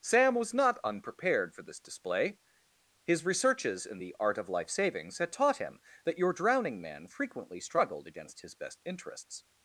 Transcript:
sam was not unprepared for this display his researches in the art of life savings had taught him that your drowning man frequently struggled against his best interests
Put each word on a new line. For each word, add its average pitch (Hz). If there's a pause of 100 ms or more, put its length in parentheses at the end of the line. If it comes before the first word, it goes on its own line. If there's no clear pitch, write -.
sam 254
was 233
not 247
unprepared 107
for -
this 82
display 95 (640)
his 170
researches 175
in 92
the 90
art 104
of 101
life 90
savings 120
had 170
taught 285
him - (220)
that 170
your 180
drowning 180
man 78
frequently 110
struggled 76
against 80
his -
best -
interests - (180)